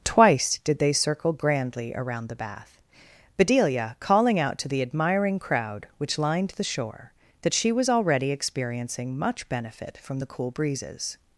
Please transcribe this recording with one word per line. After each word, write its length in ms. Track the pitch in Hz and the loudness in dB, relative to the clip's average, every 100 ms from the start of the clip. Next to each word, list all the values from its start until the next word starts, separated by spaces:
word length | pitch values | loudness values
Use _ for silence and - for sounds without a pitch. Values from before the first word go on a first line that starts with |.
Twice 560 | - - 220 135 - - | 2 8 8 6 0 -2
did 160 | - 143 | 0 2
they 120 | 143 | 2
circle 400 | 143 - 151 165 | 2 0 0 -2
grandly 600 | 156 151 143 127 123 117 | 0 0 0 -2 -6 -8
around 320 | - 127 117 117 | -6 -6 -6 -8
the 80 | |
bath, 420 | 117 110 101 - _ _ - - - _ - | -8 -8 -10 -16 _ _ -20 -20 -20 _ 0
Bedelia 580 | 190 262 175 127 113 - | 4 4 4 0 -4 -8
calling 380 | - 202 240 202 | 4 4 6 2
out 200 | 139 - | 0 -2
to 80 | 139 | -4
the 140 | 135 | -2
admiring 580 | 127 151 160 196 202 196 | -2 0 0 2 0 -2
crowd 480 | - 131 107 104 - _ | -2 -2 -2 -10 -12 _
which 220 | 147 - | -6 -2
lined 340 | 151 165 190 - | 0 0 -2 -4
the 60 | |
shore 500 | 196 - 113 - - _ _ _ | -6 -4 -6 -10 -20 _ _ _
that 100 | 170 | -2
she 180 | - 226 | 0 0
was 180 | 233 254 | 2 2
already 400 | 233 185 135 135 | 2 4 2 2
experiencing 880 | 143 - - 120 120 120 - 127 131 | -2 -4 -4 -4 -4 -6 -6 -6 -2
much 320 | 190 - - | -4 -4 -6
benefit 480 | 123 113 - - - | -6 -6 -10 -14 -14
from 160 | - 135 | -8 -6
the 100 | 135 | -6
cool 240 | - 127 | -6 -6
breezes. 680 | 123 151 135 73 - - - _ | -2 -2 -2 -8 -10 -10 -12 _